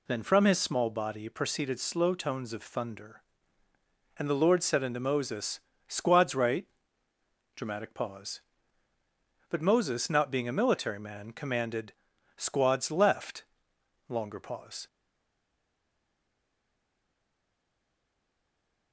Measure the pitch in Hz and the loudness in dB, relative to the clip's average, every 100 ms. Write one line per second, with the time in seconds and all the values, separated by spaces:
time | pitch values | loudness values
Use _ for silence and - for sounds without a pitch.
0 | - 120 110 196 202 180 - 131 117 110 | -4 -6 4 6 6 4 2 0 0 -2
1 | 107 107 107 - 143 - 135 123 - 170 | -6 -6 -10 -6 -4 -2 -4 -4 -4 0
2 | 175 180 151 131 120 110 - - 117 104 | 0 0 -4 -4 -6 -10 -6 -6 -6 -8
3 | 107 - _ _ _ _ _ _ _ _ | -16 -20 _ _ _ _ _ _ _ _
4 | _ - 147 143 160 180 - 147 131 123 | _ -6 0 4 6 4 4 0 0 -2
5 | 131 147 131 107 - - _ _ _ - | 0 0 0 -6 -6 -10 _ _ _ -4
6 | - 175 175 135 120 151 - _ _ _ | 6 6 6 2 2 0 -6 _ _ _
7 | _ _ _ _ _ - 113 104 110 - | _ _ _ _ _ -10 -8 -6 -10 -6
8 | 113 98 101 - _ _ _ _ _ _ | -6 -6 -14 -14 _ _ _ _ _ _
9 | _ _ _ _ _ 160 165 240 175 120 | _ _ _ _ _ -2 2 2 2 -4
10 | - 151 143 131 120 143 254 196 120 101 | 0 0 2 -2 -2 0 2 2 -2 -6
11 | 104 104 107 - 143 120 117 113 110 _ | -10 -12 -14 -10 -4 -2 -2 -4 -8 _
12 | _ _ _ - - 143 131 131 - 156 | _ _ _ -10 -4 2 2 2 -2 2
13 | 202 - - - _ _ _ _ _ _ | 4 2 -6 -16 _ _ _ _ _ _
14 | _ 120 107 104 - 120 - - - _ | _ -6 -4 -10 -10 -12 -10 -16 -16 _
15 | _ _ _ _ _ _ _ _ _ _ | _ _ _ _ _ _ _ _ _ _
16 | _ _ _ _ _ _ _ _ _ _ | _ _ _ _ _ _ _ _ _ _
17 | _ _ _ _ _ _ _ _ _ _ | _ _ _ _ _ _ _ _ _ _
18 | _ _ _ _ _ _ _ _ _ | _ _ _ _ _ _ _ _ _